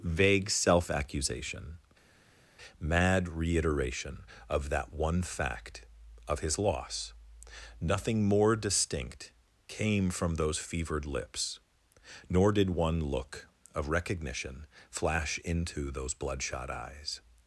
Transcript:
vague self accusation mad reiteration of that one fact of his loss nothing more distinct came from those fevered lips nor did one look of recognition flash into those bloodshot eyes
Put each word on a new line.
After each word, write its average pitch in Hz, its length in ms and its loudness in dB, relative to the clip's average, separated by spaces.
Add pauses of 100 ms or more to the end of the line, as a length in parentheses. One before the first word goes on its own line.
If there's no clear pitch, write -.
vague 98 460 4
self 87 400 4
accusation 71 880 -4 (1040)
mad 90 480 4
reiteration 80 960 0 (260)
of 73 220 -2
that 73 240 -2
one 80 300 0
fact - 640 -8 (420)
of 76 140 -2
his 78 140 -2
loss 87 580 -2 (640)
nothing 104 480 2
more 104 280 6
distinct 87 760 -4 (340)
came 101 460 2
from 82 240 0
those 78 240 0
fevered 80 440 -4
lips - 540 -6 (720)
nor 95 220 6
did 101 180 4
one 82 320 2
look 69 480 -4 (260)
of 73 140 -2
recognition 78 760 -4 (240)
flash 80 540 -2
into 82 480 -2
those 65 240 -6
bloodshot 67 560 -6
eyes 64 480 -10 (260)